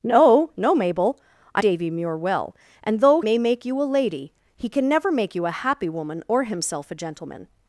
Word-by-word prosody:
No, 245 +5 +6
no, 360 - +2
Mabel; 185 - 0 0.3
I 200 - +1
Davy 175 -5 +1
Muir 165 -1 -4
well, 185 +4 -3 0.3
and 215 0 -1
though 285 +6 +6
may 220 -2 +1
make 240 +1 -1
you 260 +2 -3
a - - +2
lady, 220 - -2 0.3
he 240 - -6
can 275 -1 0
never 320 +6 +2
make 220 - -2
you 175 -1 -3
a 170 - -2
happy 260 - -2
woman, 160 0 -8
or 250 +4 +1
himself 165 -8 -5
a 175 - -10
gentleman." 155 - -12
215 Hz, 205 wpm, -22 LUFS, 170-265 Hz, 0.3 s, No